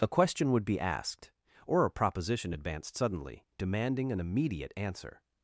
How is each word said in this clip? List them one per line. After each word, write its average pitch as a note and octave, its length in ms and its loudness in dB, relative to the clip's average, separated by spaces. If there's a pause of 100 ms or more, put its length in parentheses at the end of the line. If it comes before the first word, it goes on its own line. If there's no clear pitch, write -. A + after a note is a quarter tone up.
A A2 40 2
question E3+ 440 4
would A2+ 140 4
be G2+ 140 0
asked, - 520 -4 (360)
or E3 180 4
a A2+ 60 0
proposition G2 600 0
advanced D#2 440 -6
suddenly, E2 480 -2 (140)
demanding B2 560 0
an F#2+ 80 0
immediate F2+ 560 0
answer. G2 440 -6 (220)